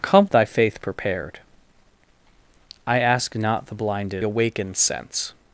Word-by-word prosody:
Come 200 +1 +6
thy 110 - +5
faith 110 0 0
prepared. - - -6 1.5
I 120 +1 +3
ask 120 +1 +2
not 110 0 -2
the 105 - -13
blinded 100 -2 -4
awakened 105 -3 -2
sense. - - +1
110 Hz, 120 wpm, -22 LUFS, 105-120 Hz, 1.5 s, Come